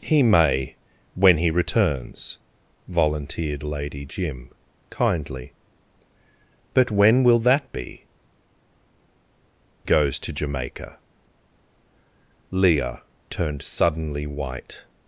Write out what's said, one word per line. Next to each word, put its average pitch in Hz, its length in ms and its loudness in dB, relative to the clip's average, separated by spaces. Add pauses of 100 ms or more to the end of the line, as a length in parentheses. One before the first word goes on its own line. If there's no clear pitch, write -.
"He 151 220 2
may, 76 540 2 (360)
when 92 240 6
he 82 140 0
returns," 78 880 -2 (480)
volunteered 76 760 -2
Lady 71 420 -6
Jim, 67 460 -6 (380)
kindly. 71 640 -4 (1200)
"But 127 180 2
when 110 320 4
will 120 160 4
that 123 320 0
be? 62 360 -10 (1700)
Goes 76 380 2
to - 120 -8
Jamaica" 69 680 -6 (1500)
Leah 78 540 0 (260)
turned 76 320 -2
suddenly 78 640 -2
white. 69 600 -8 (220)